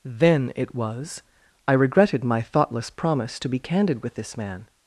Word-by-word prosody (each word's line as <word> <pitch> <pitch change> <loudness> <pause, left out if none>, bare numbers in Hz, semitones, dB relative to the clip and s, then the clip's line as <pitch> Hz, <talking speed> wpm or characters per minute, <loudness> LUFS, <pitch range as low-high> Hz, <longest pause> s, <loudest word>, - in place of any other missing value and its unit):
Then 135 +1 +3
it 130 -2 -5
was 120 +5 -7 0.5
I 135 - +4
regretted 135 +8 +4
my 115 -2 +1
thoughtless 120 0 -1
promise 145 -9 -3
to 140 - -5
be 130 0 -2
candid 165 - 0
with 120 - -8
this 110 0 -10
man. 100 -1 -9
130 Hz, 175 wpm, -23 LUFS, 115-150 Hz, 0.5 s, I